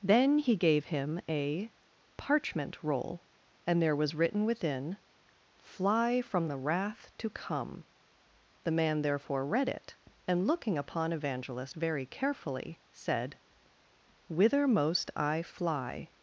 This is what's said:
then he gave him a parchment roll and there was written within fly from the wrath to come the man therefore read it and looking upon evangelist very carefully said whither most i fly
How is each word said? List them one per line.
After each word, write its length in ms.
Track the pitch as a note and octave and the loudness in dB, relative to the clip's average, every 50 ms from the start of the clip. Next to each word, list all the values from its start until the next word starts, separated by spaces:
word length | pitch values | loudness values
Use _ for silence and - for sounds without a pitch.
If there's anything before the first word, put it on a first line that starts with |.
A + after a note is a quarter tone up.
then 380 | - F3+ G3+ A#3+ C4 C#4 D4 D4 | 4 4 4 6 6 6 4 4
he 160 | D4 B3+ A3+ | 4 2 2
gave 300 | E3+ - E3 D3+ D3+ C#3+ | 4 4 4 4 4 2
him 340 | - D#3+ C#3+ C3+ D3 D#3+ F#3 - - | 0 -2 -2 -2 -2 -4 -6 -4 -4
a 420 | D#3+ D3 C#3+ C#3+ D3 E3+ G#3+ A3+ _ _ _ _ _ _ _ _ _ | -2 -2 -2 -2 -2 -4 -6 -8 _ _ _ _ _ _ _ _ _
parchment 640 | - - - C#4+ D4+ - - - D#3 C#3+ - - - - | -14 0 2 2 2 2 -2 -4 -4 -4 -4 -8 -6 -2
roll 420 | D3+ D3 B2+ - - - E3+ _ _ _ _ _ _ _ _ _ | -2 0 0 -2 -4 -8 -10 _ _ _ _ _ _ _ _ _
and 140 | F3+ F3 E3+ | 2 2 4
there 140 | E3 D#3+ D3+ | 4 4 4
was 200 | C#3+ D3+ D3 E3 | 2 0 0 2
written 300 | D3+ E3 - - G#3 G#3+ | 0 0 2 2 0 0
within 520 | A3 A#3 - - D3+ C#3 B2+ C3+ D#3 F#3+ - _ _ _ _ _ _ _ _ _ _ _ | 0 0 0 -2 -2 -2 -2 -4 -6 -8 -8 _ _ _ _ _ _ _ _ _ _ _
fly 640 | _ - - - - F3+ G3 G#3+ A3+ A#3 A#3+ B3 B3+ | _ -20 -20 -8 -2 0 0 2 2 2 2 0 0
from 260 | B3 - - F3+ E3 | -2 0 -2 0 0
the 100 | D#3+ C#3+ | 0 -2
wrath 540 | C3+ C3 C#3+ E3 F3+ G3 G#3+ A3 - - - _ - | -2 0 0 0 0 -2 -4 -6 -10 -18 -20 _ -6
to 100 | - A3 | -6 -6
come 560 | - - - - D#3+ C#3 A#2+ - - - D#3+ _ _ _ _ _ _ _ _ _ _ _ _ _ _ _ _ | -6 -8 -6 -4 -2 -2 -2 -4 -8 -12 -14 _ _ _ _ _ _ _ _ _ _ _ _ _ _ _ _
the 80 | E3+ | 0
man 300 | D#3+ E3 D#3+ D#3 D#3 D3+ | 2 2 2 2 2 0
therefore 440 | D3 D3 C#3+ C#3+ - - C#3 C3+ C3+ | 0 0 -2 -2 -2 -2 -2 -2 0
read 240 | C#3 F#3 B3+ C#4 - | 0 0 0 0 0
it 260 | - - _ - - _ _ - _ _ _ | -4 -6 _ -16 -20 _ _ -20 _ _ _
and 200 | - F3+ F3 F#3 | 0 0 2 2
looking 300 | A3+ E4 F4 - A3+ F3+ | 0 0 0 0 -2 -2
upon 360 | D3 C#3+ - - E3+ D#3+ D#3+ E3 | -2 -2 -2 -4 -2 -2 -2 -2
evangelist 640 | D3+ D3+ C#3+ C3 B2+ B2 - B2 B2 C3 C#3+ - | -2 -2 -2 -4 -4 -6 -6 -6 -6 -6 -8 -6
very 300 | D#3+ E3 E3 D#3+ C#3+ C3 | -4 -2 -2 -2 -4 -6
carefully 760 | - - - C4 C#4+ C#4 - - D3+ C3 B2+ - - E3 _ _ _ | -8 -6 -2 -2 -2 -2 -2 -4 -6 -4 -4 -6 -8 -12 _ _ _
said 480 | _ - - - C#3 A#2 B2 C#3+ D3 - _ _ _ _ _ _ _ _ _ _ _ _ _ _ _ _ _ - | _ -8 -2 -2 0 0 0 -4 -8 -14 _ _ _ _ _ _ _ _ _ _ _ _ _ _ _ _ _ -6
whither 380 | E3 D#3 G3 A3+ C#4 C#4+ C#4+ | 2 4 4 4 4 4 4
most 440 | C#4 A#3 E3+ C#3+ D#3 F3+ - - - - | 4 4 4 4 2 2 0 -4 -4 -4
i 260 | - D3+ D3 D#3 D#3+ | -2 -2 0 0 -2
fly 680 | E3+ - - - F3+ E3+ D#3 C#3 B2+ B2 C#3 D3+ D3 - _ _ | -4 -6 -6 -2 -2 0 0 -2 -4 -6 -8 -8 -10 -12 _ _